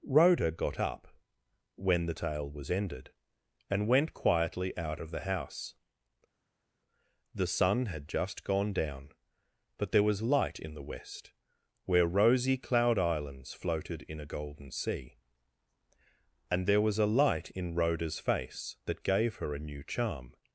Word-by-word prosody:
Rhoda 155 - +6
got 80 - -3
up, - - -3 0.6
when 90 -3 +2
the 85 - -2
tale 75 -2 -3
was 75 +2 -7
ended, 95 -8 -3 0.6
and 105 +2 +1
went 135 +6 +4
quietly 85 +2 +1
out 80 -2 -3
of 80 0 -8
the - - -4
house. 95 -2 -4 1.6
The - - 0
sun 105 +7 +3
had 80 -7 -7
just 90 +4 -3
gone 100 +1 +1
down; 70 -6 -3 0.7
but - - -3
there 105 - +6
was 105 0 +1
light 140 +5 +2
in 80 -1 -8
the 75 - -9
west, - - -10 0.5
where 90 -2 +5
rosy 120 +8 +4
cloud 120 -2 +3
islands 75 -7 -1
floated 80 -3 -4
in 80 0 -8
a 75 - -10
golden 75 -2 -7
sea. 60 0 -3 1.3
And 90 +1 +1
there 105 +1 +5
was 110 0 +1
a 105 - +5
light 135 +7 +3
in 90 -3 -5
Rhoda's 85 -1 0
face - - -2
that - - -4
gave 110 +4 +2
her 75 -8 -3
a 75 +2 -7
new 70 -2 -9
charm. 75 - -3
90 Hz, 150 wpm, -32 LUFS, 75-105 Hz, 1.6 s, Rhoda